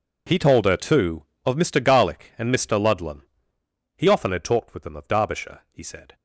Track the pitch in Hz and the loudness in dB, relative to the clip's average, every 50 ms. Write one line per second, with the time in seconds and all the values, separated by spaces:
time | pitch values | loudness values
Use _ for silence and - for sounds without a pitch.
0 | _ _ _ _ _ - 165 185 - 151 135 117 98 98 92 - - - 156 143 | _ _ _ _ _ -2 -2 2 4 4 4 6 4 2 0 0 0 0 2 2
1 | 95 85 82 80 _ _ _ _ _ 131 127 151 170 - - 151 120 135 131 127 | 2 0 -4 -8 _ _ _ _ _ -4 -2 -2 -4 -2 -2 -2 2 4 4 4
2 | 107 85 73 _ - - _ - 117 120 127 123 - - 113 104 104 110 104 87 | 4 2 -2 _ -20 -20 _ -8 -4 -2 -2 -2 -2 -2 -2 0 2 0 0 -2
3 | 87 78 73 71 _ _ _ _ _ _ _ _ _ _ _ _ _ _ _ _ | -4 -12 -12 -14 _ _ _ _ _ _ _ _ _ _ _ _ _ _ _ _
4 | 151 190 208 - - 101 92 87 - - 120 113 - _ - 87 _ 82 76 76 | 2 2 2 2 0 -4 -6 -6 -2 -2 -2 -2 -2 _ -20 -18 _ -14 -16 -16
5 | 71 _ 104 107 107 82 80 - - - - - _ _ _ - 82 - - 80 | -8 _ -2 -2 -2 -2 -6 -10 -10 -16 -20 -20 _ _ _ -20 -18 -18 -18 -18
6 | 76 - _ _ | -20 -20 _ _